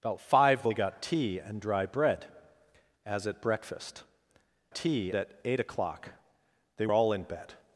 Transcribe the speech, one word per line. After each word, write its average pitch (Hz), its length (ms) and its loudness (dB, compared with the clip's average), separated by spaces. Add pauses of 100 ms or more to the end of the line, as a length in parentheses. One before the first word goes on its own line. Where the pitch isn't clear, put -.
About 107 180 -4
five 139 440 6
they 113 100 4
got 101 280 -2
tea 120 360 -2
and 104 240 -8
dry 98 240 0
bread, 127 400 0 (800)
as 104 220 -4
at 104 140 -6
breakfast; - 640 -4 (720)
tea 120 400 -2
at 98 300 -4
eight 127 160 0
o'clock - 540 -6 (640)
they 107 120 0
all 110 220 4
in 95 100 -4
bed. 87 300 -12 (240)